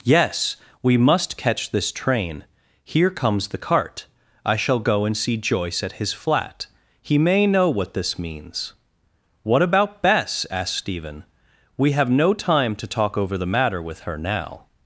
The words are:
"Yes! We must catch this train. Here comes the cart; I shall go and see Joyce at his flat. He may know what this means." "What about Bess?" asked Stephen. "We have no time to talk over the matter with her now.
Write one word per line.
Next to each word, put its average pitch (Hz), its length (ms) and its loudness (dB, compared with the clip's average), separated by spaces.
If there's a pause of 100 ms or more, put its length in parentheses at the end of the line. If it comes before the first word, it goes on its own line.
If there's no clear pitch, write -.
"Yes! 131 540 2 (240)
We 123 160 4
must 147 400 2
catch - 320 -2
this 98 220 -2
train. 92 540 -4 (380)
Here 175 280 2
comes 107 380 -2
the - 100 -8
cart; - 500 -4 (380)
I 107 100 2
shall 120 240 0
go 107 240 2
and 107 120 0
see 117 200 -2
Joyce 92 480 -2
at - 160 -10
his 104 140 -4
flat. - 540 -4 (340)
He 147 160 0
may 185 300 4
know 185 240 4
what 98 240 -4
this - 240 -4
means." 78 560 -10 (680)
"What 120 220 4
about 190 400 2
Bess?" 180 480 0
asked 92 240 -4
Stephen. 78 500 -8 (540)
"We 143 140 4
have 139 180 2
no 156 240 4
time 139 400 0
to 104 120 -10
talk 104 300 -2
over 95 220 -2
the 90 80 -2
matter 101 340 0
with 80 200 -10
her 80 180 -6
now. 90 480 -6 (180)